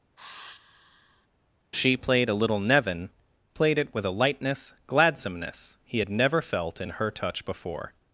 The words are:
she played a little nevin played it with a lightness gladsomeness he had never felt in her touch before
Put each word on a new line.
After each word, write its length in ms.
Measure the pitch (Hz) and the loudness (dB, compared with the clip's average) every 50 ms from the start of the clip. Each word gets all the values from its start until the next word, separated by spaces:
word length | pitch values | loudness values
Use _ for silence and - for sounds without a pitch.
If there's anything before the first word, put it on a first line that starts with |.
| _ _ _ - - - - - - - - - _ _ - _ _ _ _ _ _ _ _ _ _ _ _ _ _ _ _ _ _ _ - | _ _ _ -20 -20 -18 -16 -16 -16 -16 -18 -20 _ _ -20 _ _ _ _ _ _ _ _ _ _ _ _ _ _ _ _ _ _ _ -4
she 220 | - - 131 127 | 0 2 2 2
played 320 | 127 - - 127 123 123 113 | 2 2 2 4 4 4 2
a 60 | 104 | 2
little 260 | 104 113 110 110 101 | 2 2 2 2 0
nevin 500 | 98 107 135 143 117 98 87 85 90 104 _ _ _ _ _ _ _ _ _ | 2 4 4 4 4 2 -4 -4 -8 -10 _ _ _ _ _ _ _ _ _
played 240 | - 160 156 151 147 | 2 2 4 4 2
it 160 | 139 - - | 0 -2 -4
with 100 | 117 98 | -2 -2
a 60 | 95 | -2
lightness 640 | 92 104 127 139 139 - 131 135 139 - - - - _ _ | 0 2 0 0 0 -2 -4 -4 -4 -4 -8 -16 -16 _ _
gladsomeness 920 | - 131 143 165 165 147 - - 98 90 87 85 - - - - - - _ | 0 4 4 4 4 2 -2 -8 -8 -6 -6 -8 -10 -10 -14 -16 -18 -18 _
he 180 | _ _ - 113 | _ _ -2 -2
had 100 | 101 98 | -2 0
never 320 | 101 110 127 139 147 165 | 2 2 2 4 2 0
felt 400 | 143 - - 92 85 85 - - | -2 0 -4 -2 -2 -4 -6 -8
in 80 | 95 87 | -10 -10
her 220 | - - 110 - | -4 -4 -4 -4
touch 360 | - - - 90 - - - | -2 -4 -4 -4 -4 -6 -8
before 480 | - 92 - - 90 80 67 - - _ _ _ _ | -8 -8 -8 -8 -8 -8 -8 -10 -12 _ _ _ _